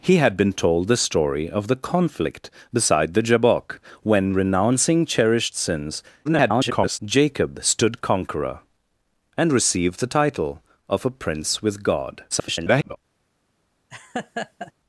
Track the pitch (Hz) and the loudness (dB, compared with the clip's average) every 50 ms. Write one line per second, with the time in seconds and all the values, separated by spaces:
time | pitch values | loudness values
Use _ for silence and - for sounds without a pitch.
0 | - - 185 175 143 117 101 90 101 101 95 - - 87 82 85 92 101 123 117 | 4 4 4 6 4 2 4 2 0 0 2 2 0 2 2 2 2 0 0 0
1 | - - - 87 76 71 69 73 78 - - 104 101 104 131 127 - - - 180 | 0 0 0 0 0 0 -2 -4 -4 -4 -4 -6 -2 -2 -4 -4 -2 -2 0 0
2 | 180 156 - - 85 73 - - - - _ - - _ - 120 107 - 82 76 | 0 0 -2 -4 -4 -4 -4 -8 -20 -20 _ -20 -18 _ -2 -2 2 2 2 2
3 | 78 80 85 110 113 117 117 113 117 120 98 73 - - - - _ - - - | 2 2 0 0 2 4 2 4 4 4 4 2 -2 -8 -16 -16 _ -20 -20 -6
4 | _ 104 107 98 95 98 95 95 95 95 95 92 101 117 131 131 - - 165 165 | _ 2 2 4 4 2 2 2 2 2 2 2 2 2 2 0 2 2 2 2
5 | 165 - - - 117 110 113 117 - - - - - - 87 76 73 76 - - | 2 0 0 2 2 2 2 0 -2 -4 -6 -6 -4 -4 -4 -4 -6 -8 -10 -12
6 | _ - _ _ _ 147 165 147 135 110 107 120 127 117 - - 98 - - - | _ -18 _ _ _ -2 2 2 2 4 2 0 0 0 0 0 -2 -2 -2 -6
7 | 107 104 98 131 147 151 - - 87 69 69 62 - - - - 117 110 117 - | -6 -2 2 2 2 2 0 -2 -4 -4 -4 -6 -4 -4 0 2 0 0 0 -2
8 | - - 107 95 90 - - 80 69 65 65 - _ _ _ _ _ _ _ _ | -2 -2 0 0 -2 -4 -6 -6 -6 -6 -8 -12 _ _ _ _ _ _ _ _
9 | _ _ _ _ _ _ _ - 160 170 135 117 - - - 95 85 87 90 - | _ _ _ _ _ _ _ -2 0 2 2 2 0 0 0 0 -2 -2 -2 -4
10 | 127 123 - 151 147 147 - - 82 71 69 - _ _ _ _ _ - 98 95 | -8 -2 0 0 0 0 -2 -4 -6 -6 -6 -12 _ _ _ _ _ -4 -4 -2
11 | - 127 127 _ - 87 80 78 76 - - - - 107 101 101 101 104 87 73 | -2 -6 -6 _ -6 -6 -6 -4 -4 -6 -6 -2 -2 -4 -4 -2 -2 -2 -2 -2
12 | 65 62 - - - _ - - - - - - 82 85 - 139 - - - _ | -4 -8 -12 -16 -10 _ -6 -6 -4 -6 -8 -4 0 0 0 0 0 -6 -12 _
13 | _ _ _ _ _ _ _ _ _ _ _ _ _ _ _ _ _ _ - - | _ _ _ _ _ _ _ _ _ _ _ _ _ _ _ _ _ _ -20 -20
14 | - - _ - - _ _ 233 214 _ _ _ - - _ _ _ | -20 -12 _ -12 -12 _ _ -10 -10 _ _ _ -18 -18 _ _ _